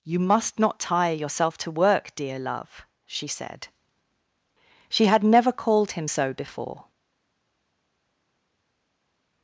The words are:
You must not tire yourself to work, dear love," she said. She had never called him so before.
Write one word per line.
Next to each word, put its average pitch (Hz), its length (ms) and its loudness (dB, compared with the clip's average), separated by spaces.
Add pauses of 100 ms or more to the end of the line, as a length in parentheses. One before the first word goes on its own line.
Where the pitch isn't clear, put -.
You 165 160 -2
must 202 400 0
not 214 200 0
tire 175 340 0
yourself 156 460 -2
to - 120 -8
work, 180 440 2
dear 135 240 -8
love," 123 460 -10 (200)
she - 220 -10
said. - 400 -12 (1200)
She - 180 2
had 202 160 4
never 233 280 6
called 214 420 0
him 156 140 -6
so 135 260 -2
before. - 520 -10 (2500)